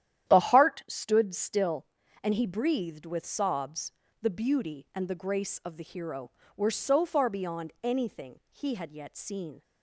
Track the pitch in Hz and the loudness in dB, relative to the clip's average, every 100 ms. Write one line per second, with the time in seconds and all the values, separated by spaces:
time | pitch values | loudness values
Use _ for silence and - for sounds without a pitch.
0 | _ _ _ 185 - 254 302 - - - | _ _ _ 6 10 8 8 2 -12 -12
1 | - 214 208 175 - 202 185 151 _ _ | 2 2 2 -4 -4 0 0 -2 _ _
2 | _ - - 208 226 180 302 285 170 156 | _ -6 -2 0 -2 0 0 0 -4 -10
3 | 160 170 - - 196 143 139 160 - _ | -6 -6 -6 -2 0 0 -4 -8 -12 _
4 | _ _ 214 175 233 285 160 143 - 190 | _ _ -4 -2 0 0 -2 -10 -10 -6
5 | 185 175 190 196 202 - 180 160 165 180 | -6 -4 -2 -2 -4 -8 -10 -12 -12 -8
6 | 170 135 123 _ - - 208 - - 277 | -8 -8 -10 _ -20 -2 -2 -2 2 2
7 | 349 302 247 196 185 170 165 _ 240 262 | 4 0 0 -2 -4 -6 -8 _ -2 -2
8 | 240 - 131 - _ - 285 214 160 151 | -2 -6 -14 -16 _ -8 -6 -4 -8 -10
9 | 143 - - 196 165 123 _ _ | -14 -14 -8 -8 -8 -10 _ _